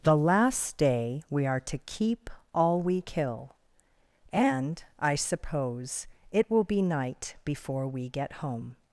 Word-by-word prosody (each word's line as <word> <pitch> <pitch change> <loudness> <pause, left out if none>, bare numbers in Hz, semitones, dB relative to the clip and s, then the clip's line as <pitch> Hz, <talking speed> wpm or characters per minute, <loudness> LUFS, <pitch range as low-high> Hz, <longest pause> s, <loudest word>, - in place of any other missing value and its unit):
The 155 -1 +8
last 195 +12 +4
day, 125 -2 +2
we 145 -1 +1
are 130 -1 +1
to 145 +3 -6
keep 225 - -3 0.2
all 170 +1 +5
we 180 +1 +1
kill; 145 -10 -4 0.7
and, 135 +4 +2 0.2
I 145 -1 +2
suppose, 135 -6 -2 0.2
it 220 +3 +3
will 225 -1 +5
be 205 0 +1
night 140 -9 -2
before 135 -2 -4
we 130 -1 -5
get 140 +2 -5
home. 125 -3 -7
145 Hz, 140 wpm, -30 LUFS, 130-175 Hz, 0.7 s, The